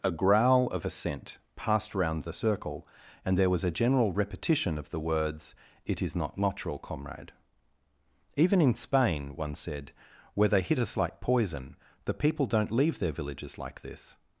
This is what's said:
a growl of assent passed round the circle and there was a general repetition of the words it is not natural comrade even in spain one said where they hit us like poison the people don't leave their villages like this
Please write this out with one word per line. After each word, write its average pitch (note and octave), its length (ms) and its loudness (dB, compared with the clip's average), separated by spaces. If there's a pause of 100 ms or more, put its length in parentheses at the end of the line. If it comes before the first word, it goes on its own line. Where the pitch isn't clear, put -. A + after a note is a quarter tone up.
a F#2+ 80 2
growl A2 560 4
of F2 180 -4
assent - 520 -4 (180)
passed - 380 0
round D#2+ 300 0
the E2 100 -6
circle D#2 540 -4 (360)
and F#2 140 2
there F#2 120 4
was F2+ 140 2
a F#2 60 2
general A#2 440 2
repetition G2 640 0
of D2 120 -8
the E2 100 -4
words D#2 540 -2 (320)
it G2 160 -2
is F2 140 -2
not D#2+ 220 -2
natural F#2 420 -2
comrade - 540 -10 (1000)
even F3+ 260 4
in C3 120 6
spain D#2 600 0
one D2+ 180 -2
said D2 380 -6 (420)
where G#2 160 4
they G2 120 4
hit C3+ 180 0
us A#2 180 0
like F2 220 0
poison D#2+ 560 0 (300)
the G2+ 80 -2
people D3 340 0
don't G#2+ 240 2
leave C3+ 260 2
their E2+ 140 0
villages D2 460 -6
like C2 240 -8
this - 360 -12 (240)